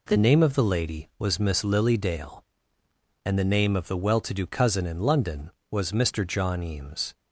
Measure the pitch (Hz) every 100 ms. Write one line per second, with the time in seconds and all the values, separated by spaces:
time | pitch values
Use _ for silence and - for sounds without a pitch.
0 | - 208 113 151 160 135 110 90 82 80
1 | - _ 104 - 101 95 101 104 117 113
2 | 98 82 71 - _ _ _ _ _ _
3 | _ _ 101 98 95 104 104 98 - 92
4 | 101 113 - 95 90 - 123 95 90 82
5 | 113 156 90 73 78 _ _ 104 92 104
6 | 123 - 92 101 92 90 85 76 71 76
7 | - - _